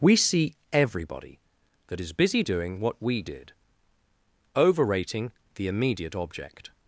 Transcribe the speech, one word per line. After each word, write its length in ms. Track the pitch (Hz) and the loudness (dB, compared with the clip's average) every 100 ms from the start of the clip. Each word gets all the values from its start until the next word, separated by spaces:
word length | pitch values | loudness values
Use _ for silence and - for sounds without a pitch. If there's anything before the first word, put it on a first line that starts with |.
We 140 | 165 | 6
see 400 | 220 - 175 151 _ _ | 6 4 2 0 _ _
everybody 680 | 147 135 92 78 65 65 65 _ _ _ _ _ | 2 2 0 -8 -12 -14 -20 _ _ _ _ _
that 120 | 87 | -8
is 100 | 85 | -6
busy 300 | 80 190 240 | 0 0 2
doing 400 | - 87 87 92 | 0 -2 -4 -4
what 160 | 113 - | -6 -4
we 200 | 113 120 | -4 -4
did, 300 | 80 69 - _ _ _ _ _ _ _ _ _ _ | -6 -14 -16 _ _ _ _ _ _ _ _ _ _
overrating 800 | - 175 170 120 95 87 110 117 _ _ | 2 4 4 2 0 -2 -6 -6 _ _
the 120 | - 95 | -6 -4
immediate 480 | 101 131 98 80 | 0 0 -2 -6
object. 540 | 95 82 - 71 - - _ | -6 -8 -10 -14 -16 -20 _